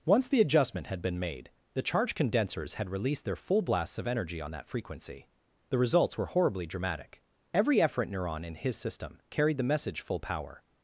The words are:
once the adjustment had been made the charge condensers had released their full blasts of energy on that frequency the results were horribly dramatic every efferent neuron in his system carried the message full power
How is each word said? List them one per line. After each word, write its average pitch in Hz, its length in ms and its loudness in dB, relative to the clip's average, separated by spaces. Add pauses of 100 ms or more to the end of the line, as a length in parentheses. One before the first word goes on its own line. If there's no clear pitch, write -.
once 226 220 4
the 247 140 4
adjustment 135 460 4
had 92 120 -4
been 90 200 -2
made 78 320 -4 (240)
the 131 80 0
charge 220 320 0
condensers 107 580 0
had 98 160 -4
released 107 340 -2
their 95 120 -2
full 208 260 0
blasts 98 380 0
of 95 80 -4
energy 90 340 -2
on 76 100 -6
that 76 160 -8
frequency - 640 -8 (400)
the 131 100 0
results 123 380 4
were 98 100 0
horribly 101 400 0
dramatic 87 560 -6 (320)
every 233 240 4
efferent 151 320 2
neuron 85 360 -2
in 82 80 -8
his 123 240 -2
system - 500 -6
carried 151 300 0
the 127 60 0
message 127 360 0
full - 180 -2
power 73 460 -6 (200)